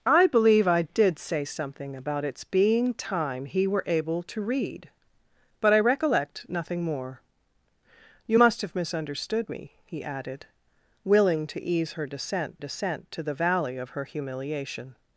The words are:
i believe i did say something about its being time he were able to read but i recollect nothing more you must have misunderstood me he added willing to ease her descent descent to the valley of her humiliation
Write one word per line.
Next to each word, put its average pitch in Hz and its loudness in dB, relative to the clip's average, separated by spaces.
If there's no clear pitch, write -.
i 330 6
believe 220 6
i 170 4
did 190 2
say 147 -4
something 139 -8
about 143 -4
its 135 -6
being 226 2
time 139 -4
he 190 -2
were 196 -2
able 165 -2
to - -8
read 220 -4
but 214 4
i 214 6
recollect 233 0
nothing 175 -4
more 131 -6
you 220 4
must 240 6
have 185 -8
misunderstood 170 -4
me - -10
he - -10
added 135 -8
willing 185 4
to - -8
ease 165 -2
her 156 -4
descent 143 -6
descent - -6
to 165 -6
the 147 -4
valley 165 0
of 127 -8
her 139 -6
humiliation 135 -8